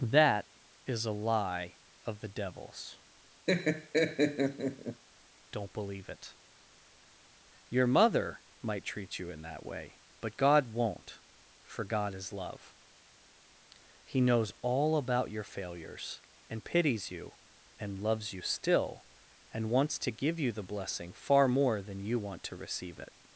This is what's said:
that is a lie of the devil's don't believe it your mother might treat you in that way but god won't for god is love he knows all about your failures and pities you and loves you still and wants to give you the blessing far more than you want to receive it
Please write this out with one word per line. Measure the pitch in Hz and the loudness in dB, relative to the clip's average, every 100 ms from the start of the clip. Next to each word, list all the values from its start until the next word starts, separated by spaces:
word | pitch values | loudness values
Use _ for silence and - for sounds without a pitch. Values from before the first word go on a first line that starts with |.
that | 117 139 151 104 - - - - - | 6 6 8 4 -2 -16 -20 -12 -4
is | 117 | -2
a | 110 | 0
lie | 104 110 113 95 87 90 - - - - | 0 2 2 2 -2 -6 -10 -20 -10 -8
of | 104 | -6
the | 104 | -8
devil's | 104 98 - - - - - - - - - - 175 156 156 - 160 165 - 147 - 139 143 131 - 113 123 - - - - - | -4 -6 -6 -12 -12 -14 -16 -20 -20 -20 -6 0 2 2 -2 0 2 2 2 2 4 -2 0 -4 -4 -10 -10 -16 -20 -20 -20 -10
don't | 107 101 | -8 -6
believe | - 101 98 92 | -6 -6 -6 -10
it | 87 - - - - - - - - - - - - - - - | -12 -14 -20 -20 -20 -20 -20 -20 -20 -20 -20 -20 -20 -20 -20 -2
your | 123 123 | 2 4
mother | 143 226 151 92 87 - - | 6 6 4 0 -8 -18 -8
might | 110 104 | -4 -4
treat | - 107 98 - | -6 -10 -10 -8
you | 85 | -8
in | 80 | -8
that | 80 78 - | -10 -10 -8
way | 87 78 - - - | -8 -10 -16 -20 -8
but | 113 - | -8 2
god | 139 147 123 | 6 6 4
won't | 110 113 - - - - - - - | 0 0 -2 -12 -20 -20 -20 -20 -20
for | - - 104 110 | -12 -8 -2 -2
god | 104 | -2
is | 95 95 | -4 -8
love | 98 87 - - - - - - - - - - - - - - - | -8 -8 -10 -18 -20 -20 -20 -20 -20 -20 -20 -20 -20 -20 -20 -20 -20
he | - 131 | -2 4
knows | 123 120 107 - | 6 4 2 -2
all | 123 127 156 156 | -2 2 2 2
about | 127 123 - | 2 0 0
your | 107 | -4
failures | 104 - 90 87 80 - - - - - - | -6 -8 -6 -8 -10 -10 -10 -12 -16 -20 -8
and | 113 | -8
pities | - 170 160 110 - | 0 2 2 0 -4
you | 87 87 - - - - - | -8 -10 -14 -20 -20 -20 -8
and | 104 98 | -6 -2
loves | 107 110 107 | 0 0 -2
you | 92 | -8
still | - - - 165 92 - - - - - - | -6 -4 2 2 2 -6 -18 -20 -20 -20 -10
and | 113 110 | -4 2
wants | 123 151 - | 2 2 -2
to | - | -4
give | 110 143 170 | 0 -2 0
you | 135 | -2
the | 107 | -2
blessing | 92 104 95 - 87 | -6 -6 -4 -6 -10
far | - - 139 135 | -12 4 6 8
more | 127 139 107 | 6 4 2
than | 98 98 | -2 -6
you | 101 117 | 0 0
want | 101 87 | -2 -6
to | - | -10
receive | 92 92 - 90 82 | -10 -8 -8 -8 -10
it | - - - | -14 -16 -20